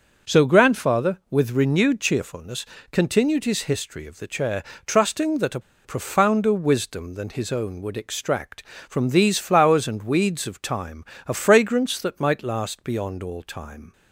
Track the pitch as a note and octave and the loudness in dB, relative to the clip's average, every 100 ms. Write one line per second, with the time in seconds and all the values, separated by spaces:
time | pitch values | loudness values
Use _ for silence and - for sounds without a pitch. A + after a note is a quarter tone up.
0 | _ _ - D#3+ C#3 F3+ C4 A#3 C#3 A#2 | _ _ 2 4 6 6 6 4 2 2
1 | D#3+ F#3 _ C#3 A#2+ B2 C#3 D3+ C4 B3 | 0 -4 _ 0 2 2 2 4 2 0
2 | - C3+ - F2 E2+ B2+ - - - - | 0 -2 -2 -14 -12 -12 -12 -20 -4 -2
3 | F3 G#3+ C4+ D#4 A#3+ G#3+ - C3+ - - | 2 2 2 0 -2 -4 -2 -4 -4 -12
4 | D2+ - - - C3 G2 - - - A3 | -14 -14 -12 -4 -2 -4 -6 -16 0 2
5 | G#3 - D#4 D4+ D#3 C3 _ _ - - | 2 -2 -2 -2 -4 -6 _ _ -10 -10
6 | - - G3+ A3 G#3+ G#3 D3+ C3 - F#2 | -2 2 4 4 2 2 2 2 0 -10
7 | F2 F#2 G#2 - A2+ B2+ G#2+ F2+ G#2 G#2+ | -10 -8 -8 -6 -4 -4 -4 -6 -8 -8
8 | - - - A#2+ D#2 - - - - C#3 | -10 -8 -4 -4 -4 -18 -20 -20 -8 -2
9 | B2+ D3+ G#3 F#3+ - F3+ D#3 D#3 B2+ G#2+ | 2 4 4 0 2 4 6 4 0 -6
10 | G#2 D3+ G3+ E2+ - G2 - A2+ E2+ D#2 | -2 0 0 -2 -10 -10 -8 -6 -6 -14
11 | - - - A#2+ - A3 A3 A#3+ B3+ - | -18 -16 -8 -2 6 6 6 -2 -2 -4
12 | F3 - D3 D3+ B2 A2+ G#2+ - - A#2 | -6 -2 -2 0 -2 -4 -6 -8 -6 -4
13 | G2 F#2 F#2 F2 - - D2+ D2 D2 _ | -4 -6 -8 -10 -12 -14 -14 -16 -20 _
14 | _ | _